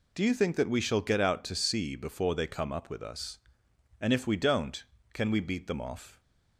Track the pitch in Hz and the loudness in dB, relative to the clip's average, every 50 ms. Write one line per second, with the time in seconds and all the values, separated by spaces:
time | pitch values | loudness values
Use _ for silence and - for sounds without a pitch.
0 | _ _ _ - 190 240 240 - 208 180 160 - 143 - 120 120 - - 117 104 | _ _ _ 0 2 2 4 4 2 2 4 2 2 4 2 0 2 2 2 0
1 | - - 107 104 98 92 87 - - - 92 - - - - 113 87 69 67 64 | 4 2 4 4 4 4 2 0 -2 -8 -4 -2 -2 0 0 0 -2 -2 -6 -6
2 | - - - - 92 90 87 92 80 - - - 80 71 69 87 - - - 53 | -8 -10 -4 0 0 2 2 0 -2 -4 -4 -6 -4 -4 -4 -6 -6 -8 -10 -10
3 | 53 55 58 - - - - _ _ - _ _ _ _ _ _ _ _ - _ | -10 -10 -10 -10 -10 -10 -12 _ _ -20 _ _ _ _ _ _ _ _ -12 _
4 | 104 110 131 123 127 120 107 87 - 143 143 - 76 67 - - - _ _ _ | 2 2 2 2 2 0 0 2 4 2 2 2 0 -4 -8 -12 -16 _ _ _
5 | _ _ _ - 110 107 110 110 90 85 92 87 - - 87 69 60 64 64 - | _ _ _ -2 0 2 2 0 0 -2 -6 -6 -4 -6 -6 -6 -6 -8 -10 -12
6 | - - - _ _ _ _ _ _ _ _ | -14 -20 -20 _ _ _ _ _ _ _ _